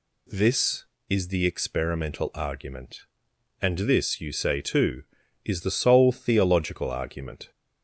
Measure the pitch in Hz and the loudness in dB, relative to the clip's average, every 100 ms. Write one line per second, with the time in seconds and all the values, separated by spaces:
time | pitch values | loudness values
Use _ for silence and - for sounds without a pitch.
0 | _ _ _ 98 110 131 - - _ _ | _ _ _ 0 2 2 -4 -6 _ _
1 | _ 98 90 92 90 - - 85 82 82 | _ -2 0 0 0 0 -4 -2 0 -2
2 | 78 69 80 - 76 69 69 65 65 - | -4 -4 -6 -4 -6 -6 -10 -12 -14 -18
3 | _ _ _ _ _ _ 95 87 107 113 | _ _ _ _ _ _ -2 -2 2 2
4 | - - 76 - 82 71 - 147 98 62 | 0 -6 -6 -4 -2 -2 0 0 0 -2
5 | - _ _ _ - 90 95 - 123 127 | -16 _ _ _ -6 -4 -4 0 4 6
6 | 131 123 - 110 92 87 76 90 69 64 | 6 2 2 4 6 4 2 -6 -4 -4
7 | 65 - 65 - - _ _ _ | -8 -10 -12 -14 -20 _ _ _